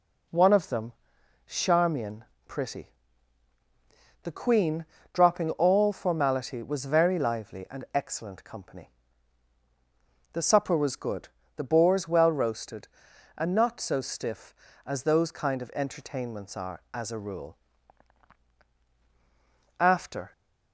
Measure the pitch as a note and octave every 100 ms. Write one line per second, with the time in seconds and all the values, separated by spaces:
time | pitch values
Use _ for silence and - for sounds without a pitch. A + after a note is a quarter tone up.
0 | _ _ _ E3 F#3 G3+ - A#2 A2+ _
1 | _ _ _ _ _ - - F3 F3 D3
2 | G#2+ G#2+ - _ - - B2+ G2 - _
3 | _ _ _ _ _ _ _ _ _ _
4 | _ _ E3+ - - A#3 E3 D#3+ D#3+ _
5 | _ - F3 E3+ D#3+ - F3+ G3 G#3 G3+
6 | F#3 D#3+ C#3 C3 - A#2+ G#2+ C#3 C3+ D#3
7 | F3 F3+ B2+ A#2 G#2 F#2+ F#2 C3+ - C#3+
8 | - - A2 F#2 - A2 F#2 F2+ - _
9 | _ _ _ _ _ _ _ _ _ _
10 | _ _ _ B2+ - G#3 - E3 C#3+ -
11 | B2+ F#2+ - _ _ - C3 D#3+ E3+ F#3+
12 | E3 E3 E3 D3+ A#2 A2 - A2 - _
13 | _ - - - E3+ G3 A#3 - - C#3
14 | - - B2 A2 - _ - - - C#3
15 | D#3 D#3+ E3 - D3 C3 B2 - C#3 -
16 | - C3+ A#2+ G#2+ G2 G#2+ F#2 F2 _ A#2+
17 | A2 A2+ G2+ F#2 C#2+ - _ _ _ _
18 | _ _ _ _ _ _ _ _ _ _
19 | _ _ _ _ _ _ _ _ F3 F3+
20 | - - F2+ _ _ _ _